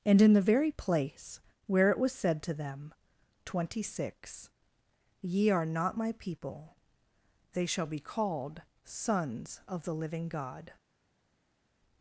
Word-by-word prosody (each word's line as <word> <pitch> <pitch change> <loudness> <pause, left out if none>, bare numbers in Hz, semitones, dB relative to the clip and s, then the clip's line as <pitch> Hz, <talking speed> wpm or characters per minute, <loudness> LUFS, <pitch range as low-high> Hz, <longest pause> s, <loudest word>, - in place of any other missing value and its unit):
And 200 -1 +8
in 215 0 +11
the 205 - +8
very 255 +11 +4
'place 160 - -3 0.3
where 190 0 +6
it - - 0
was 260 0 +2
said 170 -11 0
to 165 - -3
them, 145 0 -9 0.5
twenty 185 +4 -3
six" - - -10 0.7
Ye 195 +3 +2
are 170 -4 +2
not 165 +4 -1
my 225 0 -2
People", 160 -6 -10 0.8
They 180 -1 -1
shall 175 -1 0
be 155 -1 -6
called 160 - -4 0.2
Sons 170 - -3
of 180 -4 -7
the 170 +1 -4
Living 165 +1 -5
God.' 140 -6 -8
175 Hz, 135 wpm, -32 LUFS, 155-205 Hz, 0.8 s, in